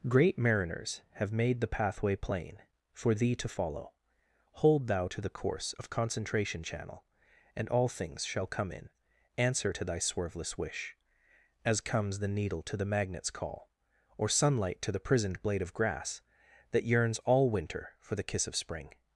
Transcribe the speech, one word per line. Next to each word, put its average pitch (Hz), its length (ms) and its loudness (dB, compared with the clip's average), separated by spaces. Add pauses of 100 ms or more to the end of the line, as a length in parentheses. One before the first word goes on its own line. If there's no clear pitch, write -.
Great 131 280 6
mariners 107 640 0 (100)
have 104 200 -2
made 120 300 2
the 117 60 0
pathway 101 480 0
plain - 420 -6 (340)
For - 220 2
thee 120 220 2
to - 120 -6
follow; 76 460 -4 (600)
hold 151 340 6
thou 95 200 2
to - 120 -6
the 95 160 -4
course - 380 -4
Of - 160 -12
Concentration 107 760 -2
Channel, - 400 -10 (500)
and 110 140 -4
all 123 220 2
things - 340 -6
Shall 95 240 -2
come 95 240 -4
in - 200 -12 (440)
answer 123 380 0
to - 120 -4
thy 87 140 -2
swerveless 85 580 -4
wish - 420 -6 (680)
As 110 160 2
comes 101 380 -2
the 101 80 -2
needle 98 340 0
to - 160 -6
the 98 80 0
magnet's 98 460 -2
call, - 400 -8 (480)
Or 110 100 2
sunlight 123 540 2
to - 80 -2
the 95 80 -2
prisoned 104 420 2
blade 101 220 0
of 87 100 -6
grass - 480 -2 (520)
That - 120 2
yearns 117 400 4
all 131 240 6
winter - 500 -4
for - 160 -6
the 98 120 -4
kiss - 200 -2
of - 80 -10
spring. 76 380 -8 (220)